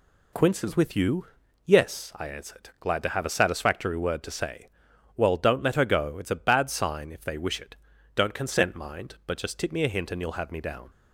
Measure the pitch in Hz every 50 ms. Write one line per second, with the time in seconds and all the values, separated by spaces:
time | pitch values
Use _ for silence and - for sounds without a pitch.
0 | _ _ _ _ _ _ _ - 156 175 196 - - 104 - 170 165 - - 104
1 | 90 95 143 180 - - _ _ _ _ _ _ _ - 196 175 - - - -
2 | - - - - 80 73 71 73 - - - - - - _ _ - 95 85 78
3 | 78 85 - 95 85 82 - - 113 87 87 - - 110 90 - - 95 82 85
4 | 85 87 82 78 - - - - - 71 60 - - - _ _ _ _ _ _
5 | _ _ _ - 113 98 90 87 - 113 120 135 135 131 123 151 135 101 98 82
6 | 73 73 73 92 - - 90 80 - - 123 135 139 135 - - 104 82 76 76
7 | 76 78 80 - - - 78 78 82 92 - - - - - - _ _ _ _
8 | _ _ _ - 101 104 - - 135 131 - - 90 90 - 85 76 73 73 85
9 | 113 127 - _ _ - 87 - - - - - - 160 160 165 160 131 101 98
10 | 87 - - 90 87 82 78 90 82 - 85 80 78 82 69 64 64 67 _ _
11 | _ _